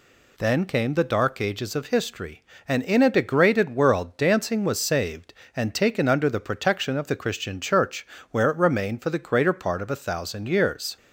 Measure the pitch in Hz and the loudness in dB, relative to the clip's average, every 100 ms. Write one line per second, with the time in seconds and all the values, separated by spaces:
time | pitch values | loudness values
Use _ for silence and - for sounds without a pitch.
0 | _ _ _ _ 110 131 185 123 117 147 | _ _ _ _ 0 0 0 0 0 0
1 | 165 107 131 - 104 101 117 147 - 247 | 0 2 0 0 -4 -4 -6 -6 -2 -2
2 | - - 85 80 _ - - 127 143 220 | -2 -10 -12 -12 _ -20 -4 -4 2 4
3 | 262 190 117 139 185 226 170 120 139 95 | 4 2 0 4 4 4 0 2 4 4
4 | 87 - 151 214 - 220 190 107 - 147 | -2 -2 2 2 0 -2 -2 -2 0 0
5 | 90 80 - - - - 113 - 214 226 | -2 -6 -16 -20 -12 -4 -4 0 0 2
6 | 135 139 147 113 - 104 185 190 - 135 | 2 2 2 -2 -6 -2 0 0 -4 -6
7 | 147 135 113 - - 95 - 196 120 - | -4 -4 -4 -6 -8 -8 0 0 0 -6
8 | - - - 113 120 160 175 117 98 120 | -14 -20 -6 0 0 4 2 2 -2 -4
9 | 165 165 - 120 156 185 92 90 101 139 | -4 -6 0 2 2 0 -4 -4 -4 -6
10 | - 85 85 104 110 190 139 73 - - | -6 -6 -6 -8 -4 0 0 -2 -12 -12
11 | _ | _